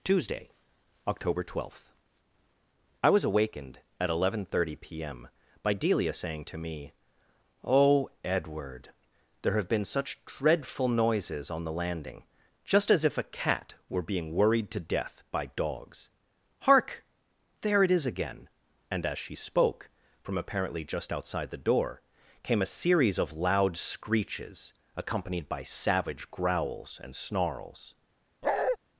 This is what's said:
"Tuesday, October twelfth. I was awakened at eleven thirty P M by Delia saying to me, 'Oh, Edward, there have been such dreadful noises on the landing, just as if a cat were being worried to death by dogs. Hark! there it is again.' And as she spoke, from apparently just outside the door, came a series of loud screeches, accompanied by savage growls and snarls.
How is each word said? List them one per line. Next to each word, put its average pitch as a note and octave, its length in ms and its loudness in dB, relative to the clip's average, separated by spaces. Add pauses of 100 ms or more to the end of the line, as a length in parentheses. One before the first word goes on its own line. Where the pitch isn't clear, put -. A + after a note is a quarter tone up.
"Tuesday, A#2 460 0 (580)
October F2 360 0
twelfth. - 480 -8 (1120)
I D3 80 6
was F#3+ 120 4
awakened G2+ 580 0 (180)
at F2+ 100 0
eleven F#2 380 0
thirty E2 280 0
P D#2 280 -10
M C2 240 -10 (340)
by G#2 140 0
Delia B2+ 360 0
saying D#2 340 -6
to - 120 -10
me, D#2+ 360 -8 (720)
'Oh, C#3 460 4 (140)
Edward, D2+ 680 -4 (500)
there G2+ 100 4
have G2+ 160 0
been G#2+ 160 2
such - 400 -6
dreadful C#3+ 600 2
noises A2+ 640 0
on E2 140 -4
the D#2+ 60 -2
landing, D#2+ 540 -4 (400)
just G3+ 240 4
as D#3+ 160 6
if C#3 140 2
a - 120 -8
cat - 440 -2 (140)
were F#2 120 0
being E2 320 -4
worried G#2+ 380 2
to - 80 -4
death E2 500 -4
by D#2 160 -4
dogs. C2+ 640 -6 (520)
Hark! - 440 4 (580)
there G#3 200 4
it F3 80 4
is D#3+ 160 4
again.' C#2+ 420 -4 (400)
And F2+ 160 0
as D2 140 -2
she - 160 -10
spoke, - 560 0 (300)
from F#2+ 180 -4
apparently E2 460 -2
just - 260 -4
outside D2+ 400 -4
the - 60 -6
door, D2+ 460 0 (420)
came A2 180 2
a - 120 0
series C#3+ 440 4
of D#2 180 0
loud F#2 400 2
screeches, - 960 -4 (220)
accompanied F2+ 540 -4
by C#2+ 160 -4
savage - 680 0
growls D2+ 720 -2
and - 140 -10
snarls. D2 800 -4 (1040)